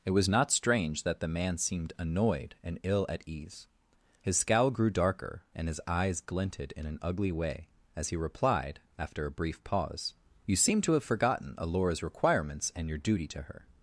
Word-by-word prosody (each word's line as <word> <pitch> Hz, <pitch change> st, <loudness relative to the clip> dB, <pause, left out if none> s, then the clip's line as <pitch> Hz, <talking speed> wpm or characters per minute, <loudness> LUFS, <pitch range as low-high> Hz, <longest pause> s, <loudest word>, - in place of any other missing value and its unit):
It 95 Hz, -, 0 dB
was 100 Hz, 0 st, +5 dB
not 140 Hz, +8 st, +4 dB
strange 90 Hz, -11 st, +3 dB
that -, -, -1 dB
the 85 Hz, -, -3 dB
man 85 Hz, +2 st, -1 dB
seemed 85 Hz, -2 st, -1 dB
annoyed 90 Hz, +6 st, 0 dB
and 85 Hz, -1 st, -7 dB
ill 95 Hz, +1 st, +2 dB
at -, -, -7 dB
ease. 80 Hz, -1 st, -11 dB, 0.5 s
His 95 Hz, -2 st, +2 dB
scowl 120 Hz, +7 st, +5 dB
grew 110 Hz, -2 st, +3 dB
darker 95 Hz, -1 st, -1 dB
and 80 Hz, +1 st, -5 dB
his 80 Hz, -2 st, -5 dB
eyes 90 Hz, 0 st, 0 dB
glinted 90 Hz, -6 st, -5 dB
in 80 Hz, -, -9 dB
an 75 Hz, -1 st, -7 dB
ugly 90 Hz, +3 st, -1 dB
way 80 Hz, 0 st, -4 dB, 0.3 s
as -, -, -3 dB
he 85 Hz, -, -3 dB
replied, 80 Hz, -2 st, 0 dB, 0.2 s
after 75 Hz, -, -5 dB
a 75 Hz, -, -5 dB
brief 80 Hz, +2 st, -5 dB
pause: -, -, -3 dB, 0.3 s
"You 95 Hz, -, +2 dB
seem 155 Hz, -, +6 dB
to 170 Hz, -4 st, +4 dB
have 150 Hz, -, +4 dB
forgotten 115 Hz, -4 st, +1 dB
Alora's 85 Hz, 0 st, 0 dB
requirements 75 Hz, -2 st, +1 dB
and 80 Hz, -2 st, -5 dB
your 80 Hz, -, -4 dB
duty 85 Hz, 0 st, 0 dB
to -, -, -9 dB
her." -, -, -17 dB
90 Hz, 190 wpm, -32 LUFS, 80-100 Hz, 0.5 s, seem